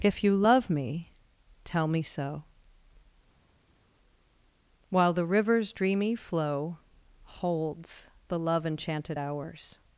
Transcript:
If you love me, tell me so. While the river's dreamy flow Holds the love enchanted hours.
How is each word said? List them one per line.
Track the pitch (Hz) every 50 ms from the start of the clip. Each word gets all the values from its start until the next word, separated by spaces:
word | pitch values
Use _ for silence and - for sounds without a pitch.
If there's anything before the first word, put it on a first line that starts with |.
If | - 202 - - -
you | 202 196
love | 196 202 220 247 262 233
me, | - 165 143 135 117 143 170 170 - _ _ _ _ _ _ _ _ - _ -
tell | - - 170 160
me | 156 160 165
so. | 156 - - - 139 139 151 151 151 _ _ _ _ _ _ _ _ _ _ - _ _ _ _ _ _ _ _ _ _ _ _ _ _ _ _ _ _ _ _ _ _ _ _ _ _ _ _ _ _ _ _ _ _ _ _ _ _
While | 185 185 180 175
the | 170 180 170
river's | 170 190 214 208 214 233 233 214 196 -
dreamy | - 190 190 196 196 202 220 233
flow | 226 - - 175 165 156 147 147 139 147 170 170 - _ _ _ - _ _ _ _ - - - -
Holds | - 175 170 160 160 156 156 170 165 - - - - - _ _ _
the | _ 180
love | 170 165 165 165 165 156
enchanted | 165 156 151 - - 156 151 151 - 156
hours. | 147 143 143 147 147 143 165 165 - - - - _ _ _ _